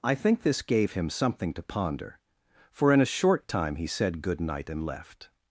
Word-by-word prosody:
I 135 Hz, +3 st, +2 dB
think 220 Hz, +10 st, +2 dB
this 145 Hz, -4 st, +1 dB
gave 110 Hz, -4 st, +1 dB
him 85 Hz, -4 st, -3 dB
something -, -, -2 dB
to -, -, -11 dB
ponder, -, -, -6 dB, 0.5 s
for 145 Hz, -1 st, +4 dB
in 140 Hz, -, +8 dB
a -, -, +6 dB
short 185 Hz, +4 st, +2 dB
time 75 Hz, -2 st, -2 dB
he 80 Hz, -1 st, -6 dB
said 90 Hz, -3 st, -2 dB
good 90 Hz, +2 st, -3 dB
night 80 Hz, -3 st, -5 dB
and 80 Hz, 0 st, -6 dB
left. 70 Hz, -3 st, -11 dB
95 Hz, 205 wpm, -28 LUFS, -, 0.5 s, in